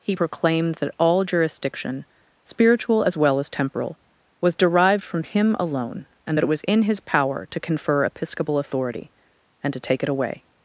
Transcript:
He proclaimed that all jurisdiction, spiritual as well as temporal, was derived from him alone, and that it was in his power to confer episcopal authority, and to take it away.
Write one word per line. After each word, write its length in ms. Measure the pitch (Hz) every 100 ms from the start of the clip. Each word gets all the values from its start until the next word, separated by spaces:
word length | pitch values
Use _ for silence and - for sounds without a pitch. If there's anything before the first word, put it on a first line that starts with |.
He 140 | -
proclaimed 640 | 185 165 - 165 165 165
that 180 | 160 139 -
all 280 | 165 180
jurisdiction, 800 | 190 175 160 - 135 - 131 135 147 _ _ _
spiritual 580 | - - 226 233 - 220
as 140 | 190 160
well 220 | 147 135
as 100 | 143
temporal, 480 | - 139 120 123 - _ _ _ _
was 160 | 180
derived 480 | - 180 175 185 202
from 200 | - 170
him 320 | 160 208 214 214
alone, 460 | 170 139 117 - - _
and 120 | - 151
that 80 |
it 40 | 135
was 140 | 151
in 200 | - 214
his 160 | 208 208
power 460 | - 151 139 135 -
to 140 | 165
confer 440 | - 156 - 143
episcopal 540 | 123 - 160 - 160 147
authority, 520 | 139 131 127 90 - _ _ _ _ _
and 100 | 143
to 60 | -
take 240 | - 135
it 60 | 143
away. 340 | 139 123 - _ _